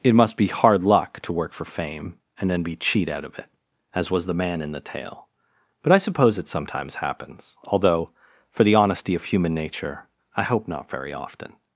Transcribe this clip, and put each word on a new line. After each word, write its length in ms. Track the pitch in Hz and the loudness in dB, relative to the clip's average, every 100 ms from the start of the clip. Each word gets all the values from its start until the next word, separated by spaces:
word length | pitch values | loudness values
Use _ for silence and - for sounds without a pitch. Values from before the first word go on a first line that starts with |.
It 120 | 131 | 6
must 200 | 113 110 | 6 4
be 120 | - 101 | 2 0
hard 360 | - 117 98 | 4 4 6
luck 360 | 95 101 78 - | 4 2 2 -12
to 100 | - | -6
work 220 | 85 78 | -4 -6
for 120 | - | -8
fame 520 | - - 80 78 80 - _ - | -10 -8 -8 -8 -12 -14 _ -4
and 100 | 95 | -2
then 140 | 87 | 0
be 120 | 82 | -2
cheat 320 | 82 - 107 80 | -4 -2 0 -2
out 160 | 73 | -6
of 140 | 69 - | -8 -14
it, 80 | - _ _ _ _ | -18 _ _ _ _
as 160 | 92 87 | -4 0
was 160 | 92 | 0
the 80 | 90 | 0
man 280 | 87 90 85 | -2 -2 -4
in 100 | 76 | -6
the 80 | 73 | -8
tale; 480 | - - - - _ _ _ _ _ _ | -10 -12 -12 -16 _ _ _ _ _ _
but 80 | 151 | 4
I 60 | 190 | 4
suppose 420 | 208 165 123 92 | 4 4 4 4
it 80 | - | -4
sometimes 480 | 82 73 69 69 | -6 -6 -8 -8
happens, 640 | - 71 - - - - - | -6 -6 -6 -14 -18 -20 -20
although, 440 | - 101 95 85 82 _ _ _ _ | -4 2 2 2 -2 _ _ _ _
for 140 | - | 2
the 120 | 104 | 4
honesty 380 | 107 101 95 - | 6 4 2 -2
of 120 | 87 | -4
human 280 | - 101 85 | 0 0 0
nature, 540 | 80 78 - 76 71 _ _ _ | -2 -6 -8 -10 -12 _ _ _
I 80 | - | -6
hope 240 | 104 117 - | -2 -2 -4
not 220 | 76 - | -10 -10
very 240 | 64 69 | -12 -10
often." 400 | 71 - - - _ _ | -10 -12 -14 -20 _ _